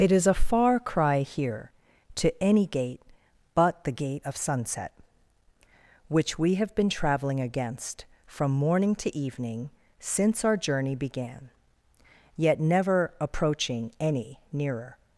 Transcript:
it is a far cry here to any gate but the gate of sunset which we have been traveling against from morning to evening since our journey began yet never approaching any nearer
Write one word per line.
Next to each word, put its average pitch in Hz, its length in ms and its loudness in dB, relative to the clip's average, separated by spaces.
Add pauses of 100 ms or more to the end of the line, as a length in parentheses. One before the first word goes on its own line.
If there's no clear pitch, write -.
it 185 100 4
is 185 140 4
a 190 80 6
far 240 460 6
cry 147 420 2
here 127 480 -6 (460)
to - 180 2 (100)
any 202 220 4
gate 127 360 -4 (520)
but 170 300 2
the 143 80 -2
gate 135 340 -6
of 139 120 -8
sunset 120 560 -4 (1120)
which 156 320 0
we 175 160 2
have 202 220 -2
been 202 120 2
traveling 139 520 0
against 120 640 -6 (200)
from 139 280 -2
morning 180 420 2
to - 240 -6
evening 123 520 -6 (280)
since - 460 -2
our 220 120 2
journey 135 380 -2
began 127 560 -8 (840)
yet 156 240 2
never 180 580 2
approaching 131 800 -2
any 135 400 -2 (140)
nearer 127 460 -6 (180)